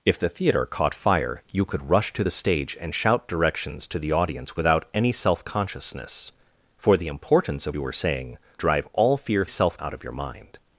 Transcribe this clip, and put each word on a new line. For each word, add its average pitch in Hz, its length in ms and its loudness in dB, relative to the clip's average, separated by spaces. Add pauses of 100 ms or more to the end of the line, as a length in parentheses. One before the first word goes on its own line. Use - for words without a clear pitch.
If 95 140 4
the 87 120 0
theater 151 360 2
caught - 300 -2
fire 71 560 0
you 98 120 0
could 69 260 -4
rush 98 240 4
to 107 100 -2
the 98 100 0
stage 76 500 0
and 82 140 -8
shout 113 320 0
directions 80 640 -2
to - 100 -6
the 76 140 -2
audience 85 420 -2
without 80 300 2 (100)
any 117 160 2
self 92 320 0
consciousness, - 880 -6 (480)
for 101 180 6
the 82 120 -6
importance 76 580 0
of 73 80 -4
you 73 80 -4
were 65 100 -4
saying 65 460 -4 (220)
drive 76 340 2
all 127 240 4
fear 98 280 0
self - 360 0
out 76 120 -6
of 76 120 -12
your 71 80 -8
mind. 64 480 -10 (180)